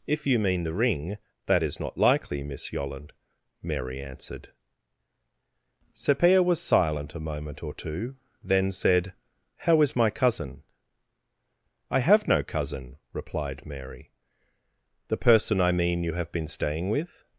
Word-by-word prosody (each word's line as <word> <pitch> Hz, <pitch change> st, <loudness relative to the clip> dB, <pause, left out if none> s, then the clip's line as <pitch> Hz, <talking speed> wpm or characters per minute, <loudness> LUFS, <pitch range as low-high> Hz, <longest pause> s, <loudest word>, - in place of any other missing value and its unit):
"If 150 Hz, +1 st, -1 dB
you 130 Hz, -4 st, +3 dB
mean 95 Hz, -4 st, 0 dB
the 80 Hz, -1 st, -3 dB
ring, 100 Hz, -3 st, 0 dB, 0.3 s
that -, -, +3 dB
is -, -, -3 dB
not -, -, -6 dB
likely, 70 Hz, -1 st, +2 dB
Miss 70 Hz, -1 st, -5 dB
Yolland," 70 Hz, +1 st, -6 dB, 0.5 s
Mary 65 Hz, +2 st, -4 dB
answered. 70 Hz, -1 st, -9 dB, 1.4 s
Sepia 175 Hz, +6 st, +4 dB
was 175 Hz, -2 st, +2 dB
silent 75 Hz, -2 st, +1 dB
a 85 Hz, -, -6 dB
moment 75 Hz, -2 st, -6 dB
or -, -, -6 dB
two, 110 Hz, -, -6 dB, 0.3 s
then 95 Hz, 0 st, +2 dB
said: 90 Hz, -1 st, +2 dB, 0.4 s
"How 165 Hz, -2 st, +4 dB
is 145 Hz, -, +2 dB
my 115 Hz, -2 st, +4 dB
cousin?" 115 Hz, -, -1 dB, 1.3 s
"I -, -, +2 dB
have 210 Hz, +10 st, +5 dB
no -, -, +3 dB
cousin," 70 Hz, -4 st, -5 dB, 0.2 s
replied 70 Hz, -2 st, -6 dB
Mary. 70 Hz, -3 st, -10 dB, 1.0 s
"The -, -, -1 dB
person, 110 Hz, -4 st, +5 dB
I 90 Hz, 0 st, +4 dB
mean, 85 Hz, -1 st, 0 dB
you 85 Hz, -1 st, -2 dB
have 85 Hz, -1 st, -4 dB
been 80 Hz, -3 st, -3 dB
staying 80 Hz, +5 st, -2 dB
with?" 155 Hz, +10 st, -4 dB
85 Hz, 140 wpm, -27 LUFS, 75-115 Hz, 1.4 s, have